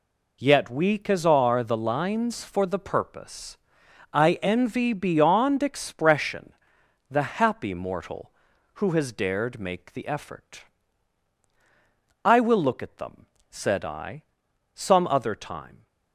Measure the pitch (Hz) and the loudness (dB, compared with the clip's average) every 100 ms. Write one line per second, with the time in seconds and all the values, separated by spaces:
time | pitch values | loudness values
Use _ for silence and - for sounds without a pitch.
0 | _ _ _ _ 123 139 110 123 185 214 | _ _ _ _ 4 4 2 -2 -2 -2
1 | - 190 165 147 123 123 113 113 113 123 | -2 0 4 4 4 2 0 -2 -2 -2
2 | 180 220 240 - - 202 196 196 - 127 | -2 -2 -4 -6 -6 -2 -2 -2 -2 -2
3 | 95 - - - - - _ _ _ - | -2 -12 -18 -18 -18 -20 _ _ _ -20
4 | - 143 156 175 185 226 254 247 240 202 | -4 2 2 2 0 0 0 0 -2 -2
5 | 185 156 151 202 269 277 285 - - - | 0 4 4 4 2 0 -2 -6 -14 2
6 | 160 151 - - - _ _ _ _ _ | 4 4 0 -8 -16 _ _ _ _ _
7 | _ 135 131 - 220 214 107 87 92 92 | _ -4 -4 0 0 0 -6 -6 -6 -6
8 | - - - _ _ _ _ - 202 160 | -8 -14 -14 _ _ _ _ -4 0 0
9 | 135 113 95 95 120 120 92 90 - - | -2 -2 -2 0 -4 -6 -8 -8 -12 -12
10 | - 147 - - _ - - _ _ _ | -8 -8 -10 -20 _ -20 -20 _ _ _
11 | _ _ _ _ _ _ _ _ _ _ | _ _ _ _ _ _ _ _ _ _
12 | _ _ 196 240 226 220 139 117 - - | _ _ 4 4 6 2 2 -2 -12 -12
13 | - - _ _ _ - 120 95 85 76 | -14 -14 _ _ _ -6 -2 -2 -4 -10
14 | 82 139 _ _ _ _ _ - - 185 | -12 -14 _ _ _ _ _ -16 2 2
15 | 175 139 120 101 - 85 65 60 _ _ | 4 -2 -2 -8 -10 -14 -14 -20 _ _
16 | _ | _